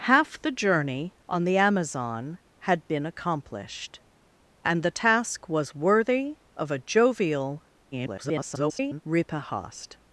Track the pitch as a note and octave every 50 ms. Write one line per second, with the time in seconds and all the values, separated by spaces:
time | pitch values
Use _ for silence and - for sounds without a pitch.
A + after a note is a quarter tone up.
0 | - - B3+ C#4+ D#4 - - - - D#4 C4 - G#3+ G3 F#3 D#3 C#3+ C#3 B2+ C3+
1 | D#3 F#3 _ _ _ - F3+ F3 F3 F3+ F#3 F#3+ G3 G#3 G#3 F#3+ E3 C#3 - C#3
2 | A#2+ A#2 A2+ A2+ B2 D3 E3+ - _ _ _ _ - - F3+ E3 _ - D#3+ D3
3 | C#3+ E3 - - - F3+ E3 D3 - - A#2 G2+ G2+ - - - - - - -
4 | _ _ _ _ _ _ _ _ _ _ _ _ _ - E3+ E3+ D#3 F3 - -
5 | - A#3 A3 A#3 A#3+ - - - - - D#3+ D#3 D3 - - C#3 D3+ F#3 G#3 A3
6 | A3+ B3+ B3+ C4 C4+ C#4+ D4+ _ _ _ _ - E3 C#3+ D3 C3+ - - - A3
7 | A#3 B3+ A#3+ - F3 D#3+ D3+ C#3 C3+ C3+ C#3+ D3 _ _ _ _ _ _ C#3 B2+
8 | B2 - G2+ F#2+ - C#3+ D#3 D3 C#3+ - - C#3 D3 D3+ - - C4+ C#4 - D#3
9 | _ D#3 D#3+ E3+ E3 - D#3+ D3+ C3 - A#2+ G2+ E2+ - - - - _ - _
10 | _ _